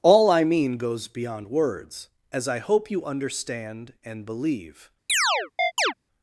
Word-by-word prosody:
All 200 Hz, +4 st, +9 dB
I 165 Hz, -2 st, +5 dB
mean 155 Hz, -6 st, +2 dB
goes 115 Hz, -2 st, -5 dB
beyond 115 Hz, -2 st, -8 dB
words, 155 Hz, +9 st, -3 dB, 0.2 s
as 135 Hz, 0 st, -3 dB
I 125 Hz, -2 st, -2 dB
hope 215 Hz, -, +1 dB
you 185 Hz, -5 st, -3 dB
understand 130 Hz, -4 st, -6 dB
and 110 Hz, -2 st, -12 dB
believe. 115 Hz, +8 st, -6 dB
130 Hz, 125 wpm, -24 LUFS, 115-160 Hz, 0.2 s, All